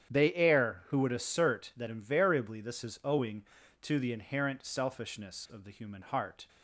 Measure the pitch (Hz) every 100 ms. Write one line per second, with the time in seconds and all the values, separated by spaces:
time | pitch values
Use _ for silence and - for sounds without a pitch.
0 | _ 135 151 175 170 147 117 92 - 143
1 | 135 120 - - 160 110 - 120 117 113
2 | 104 147 190 151 110 110 107 - 117 -
3 | 139 147 113 107 - - - _ - 147
4 | 127 113 101 139 139 135 - - 135 -
5 | 117 - 98 - - 107 98 95 107 101
6 | - 135 98 - - _